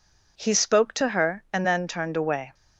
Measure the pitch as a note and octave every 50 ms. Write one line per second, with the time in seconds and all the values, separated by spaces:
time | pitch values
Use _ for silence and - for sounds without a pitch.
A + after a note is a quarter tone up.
0 | _ _ _ _ _ _ _ - - A3+ G#3 - - - A3 G#3 A3+ - - -
1 | C#4 A#3+ G#3 F#3+ D#3+ E3 F#3 G#3 _ _ - F#3 F#3 F#3 F3 F3 F3+ E3+ - F3
2 | D#3+ E3 D#3 E3 D#3 D#3 D3 C#3 C3 C3 _ _ _ _ _